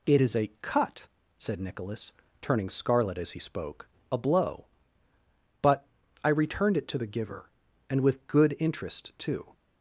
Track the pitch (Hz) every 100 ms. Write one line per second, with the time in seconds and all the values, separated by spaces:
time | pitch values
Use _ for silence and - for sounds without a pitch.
0 | - 143 127 117 107 _ - 294 - -
1 | - _ _ _ - 95 95 - 92 107
2 | - _ _ _ - 120 95 - - 120
3 | 104 90 85 - - 95 76 - - _
4 | _ 127 123 175 113 - _ _ _ _
5 | _ _ _ _ _ _ 143 139 _ _
6 | _ _ 151 151 151 - 202 175 - 135
7 | 110 117 107 80 - _ _ _ _ 135
8 | 135 135 - 147 151 143 160 - 90 -
9 | - - - 95 - _ _ _